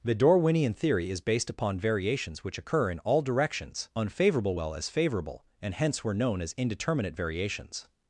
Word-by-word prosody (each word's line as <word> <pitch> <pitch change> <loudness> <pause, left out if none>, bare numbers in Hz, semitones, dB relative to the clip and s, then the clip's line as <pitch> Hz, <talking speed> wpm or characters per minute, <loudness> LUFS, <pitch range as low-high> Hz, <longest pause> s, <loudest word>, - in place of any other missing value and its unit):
The 120 0 +1
Darwinian 160 - +6
theory 95 - 0
is 95 -2 -5
based 110 +6 +1
upon 100 -3 -3
variations 105 - -1
which - - -6
occur - - 0
in 85 - -5
all 150 - +3
directions, 140 +2 -1
unfavorable 110 - +2
well 80 -3 -4
as 75 - -5
favorable, 160 +1 -1 0.2
and 105 -2 -5
hence 155 +6 -1
were 110 - -1
known 115 -2 0
as 85 -1 -5
indeterminate 125 - -2
variations. 90 +4 -5
110 Hz, 170 wpm, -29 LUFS, 90-140 Hz, 0.2 s, Darwinian